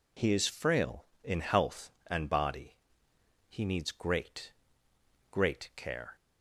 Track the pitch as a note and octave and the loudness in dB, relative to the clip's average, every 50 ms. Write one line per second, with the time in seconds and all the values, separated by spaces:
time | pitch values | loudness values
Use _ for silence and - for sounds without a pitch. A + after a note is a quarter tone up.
0 | _ _ _ - A#2 A2 G2+ G2 - - - - - D#3 E3+ C#3+ E2+ B1 - - | _ _ _ 0 2 4 4 4 2 0 -2 -2 0 2 2 2 2 0 -4 -12
1 | - _ _ _ - - F#2 E2+ - - - G2+ D#2 C2 - - - - _ _ | -16 _ _ _ -6 -4 -2 -2 0 4 4 4 4 4 -2 -10 -18 -18 _ _
2 | _ - F2 E2 D#2 C#2+ D#2+ D2 D2+ C#2+ C2+ C2 - - _ _ _ _ _ _ | _ -4 -2 -2 0 2 2 2 2 0 -2 -6 -14 -16 _ _ _ _ _ _
3 | _ _ _ _ _ _ _ _ _ _ - - A2 F#2+ F#2+ F2 D2+ - - _ | _ _ _ _ _ _ _ _ _ _ -6 -4 -2 0 0 0 -2 -4 -10 _
4 | - E2+ F2 E2 C#2 - _ - - - _ _ _ _ _ _ _ _ _ _ | 0 0 0 0 0 -4 _ -16 -16 -16 _ _ _ _ _ _ _ _ _ _
5 | _ _ _ _ _ _ - G2 G2 E2 C#2 - - - _ - - - B1 A#1+ | _ _ _ _ _ _ 2 2 2 2 2 -2 -12 -16 _ -12 -8 -8 -8 -8
6 | A#1+ - - _ _ _ _ _ | -10 -14 -16 _ _ _ _ _